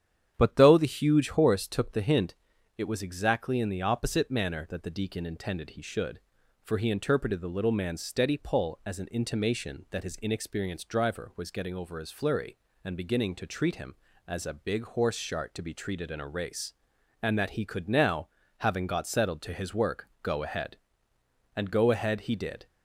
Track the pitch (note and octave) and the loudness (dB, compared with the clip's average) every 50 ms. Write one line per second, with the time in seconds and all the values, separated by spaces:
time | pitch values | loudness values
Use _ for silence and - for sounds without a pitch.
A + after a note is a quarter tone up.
0 | _ _ _ _ _ _ _ - A#2 A2+ _ - C3+ C#3+ D#3+ E3+ D#3 C3+ - - | _ _ _ _ _ _ _ 2 2 4 _ 10 12 12 12 10 6 0 -2 0
1 | D3 D3 D3+ D3+ C3 - - - D#3 B2+ G2+ G2 - - - - - - - A2+ | 2 6 6 4 4 4 2 4 6 6 6 4 0 -4 -2 -2 -2 0 -2 -2
2 | G2+ A2+ D#3 B2+ F#2 E2 - _ _ _ _ _ _ _ _ - G#2+ F2 A2 G2 | 2 4 4 4 2 0 -4 _ _ _ _ _ _ _ _ -6 -4 -4 -4 -4
3 | G2+ F2 F2+ F2+ G2+ A2 A2+ A2+ - - B2+ B2 A2+ G#2 F#2+ F2+ F#2 G2+ A#2+ - | -6 -8 -6 0 2 2 2 2 0 -2 0 0 0 0 -2 0 0 0 0 0
4 | - - - E3+ D3 _ C3 A#2 G2 F2+ E2+ D#2 D#2+ - F#2 E2+ - F2 E2 G2 | -2 -2 0 0 0 _ 0 0 0 0 -2 -6 -6 -8 -8 -8 -8 -8 -4 -4
5 | G2 F#2 - F#2 E2+ E2+ E2 - - G#2 F#2+ E2 D#2 - - - - - - A2 | -6 -4 -4 -6 -6 -6 -8 -8 -6 -6 -6 -6 -8 -10 -14 -16 -14 -6 -4 -4
6 | F#2 B1+ - - _ _ _ _ _ _ _ _ _ - A2 G2+ G#2+ A#2 G#2 G2 | -4 -4 -8 -14 _ _ _ _ _ _ _ _ _ -4 -2 0 2 0 0 0
7 | - - C#3 C3+ - A#2 G2+ E2+ F2 F2 F2 G2 G#2 A2+ A2+ G#2 F#2 F2 E2 D#2+ | 2 2 2 2 2 -2 -4 -4 -4 -4 -2 0 2 2 2 2 0 -2 -4 -6
8 | - - - - B2 C#3+ D3 - - - - B2+ F2+ D#2+ D#2 _ - G2+ F#2 G2 | -8 -4 0 0 2 2 0 -4 -2 0 0 0 0 0 -6 _ -8 -8 -6 -6
9 | F#2+ - - A#2 A#2 - - G#2+ G#2 A2+ A#2+ - - D2+ C2+ - - _ - F#2 | -8 -4 -2 -2 -2 0 0 0 0 0 0 -2 -4 -8 -10 -12 -12 _ -8 -6
10 | F2 F#2 - - - G#2+ A2 - - - - G#2 G2 F2+ E2+ - - _ - A2+ | -6 -6 -8 -6 -2 -2 -2 -2 -4 -6 -4 -4 -2 -2 -6 -8 -10 _ 0 0
11 | A#2 A#2 G2+ - - - _ - F2 - - G#2 F#2 F2+ F2+ F#2 F2 E2 E2+ D#2+ | 0 0 -2 -4 -12 -12 _ -10 -10 -8 -6 -6 -6 -4 -6 -6 -8 -8 -8 -10
12 | D#2 - - - C#3 D3 D3 F2+ A#1+ - - _ _ _ _ _ _ F#2+ F#2 E2+ | -10 -10 -8 -2 0 0 0 0 -2 -6 -14 _ _ _ _ _ _ -8 -6 -6
13 | F2+ F2 A#2 B2 A2+ F#2+ F2 - G2 - - - D3+ E3+ - - C2+ C2 - _ | -2 0 0 2 2 0 -2 -6 -10 -12 -4 0 0 0 0 -4 -12 -14 -14 _
14 | _ _ _ _ _ - F2 E2+ - D#2+ D2+ D2+ _ F#2+ G2 A2+ A#2 - - A#2+ | _ _ _ _ _ -6 -6 -4 -4 -6 -8 -6 _ -2 -2 -2 -4 -4 0 2
15 | A#2 A#2 A2 - - - - D#2+ D2 - _ - E2+ E2 D#2 - - - G2 F2 | 2 2 2 -2 -6 -4 -4 -4 -4 -6 _ -8 -8 -8 -10 -8 -6 -6 -4 -4
16 | F2 - D#2 D2 C#2+ C#2+ D2+ F2 E2+ - - - - - _ _ _ _ _ _ | -4 -6 -6 -8 -8 -6 -4 -4 -4 -4 -6 -10 -10 -10 _ _ _ _ _ _
17 | _ _ _ _ - A2+ G#2+ G#2 G2 - - A2+ G#2 - - G2+ D#2+ F#2+ A2 D3 | _ _ _ _ 0 2 2 2 0 0 -2 -6 -6 -4 -6 -6 -4 2 2 4
18 | D3+ G#2+ E2+ D#2 D2+ _ _ _ _ _ _ _ - A2+ F2+ F#2 F#2 F2+ F#2+ E2+ | 4 4 2 -2 -6 _ _ _ _ _ _ _ 0 0 2 2 -2 0 -2 -2
19 | D#2 - - A#2+ A2 F#2 E2 D#2 - - F2 - G2 E2+ G2 G#2+ A2+ F2 C#2 - | -2 0 0 0 0 0 -2 -6 -8 -10 -6 -6 -6 -4 0 0 0 0 -2 -6
20 | - _ _ _ - - D#2 D2 D2+ - - E2+ D2 - - _ _ _ _ _ | -12 _ _ _ -6 -4 -4 -2 -4 -4 -4 -6 -6 -6 -10 _ _ _ _ _
21 | _ _ _ _ _ _ _ _ _ _ _ G#2+ G#2 F#2+ - G#2+ A2+ A#2+ A2+ G2+ | _ _ _ _ _ _ _ _ _ _ _ -6 -4 0 2 4 6 6 4 4
22 | - G#2+ A2 G#2 - - A#2 F#2 F#2 D2+ C#2+ - - _ _ _ | 0 -2 -2 -2 -2 -4 -4 -2 -4 -8 -8 -10 -18 _ _ _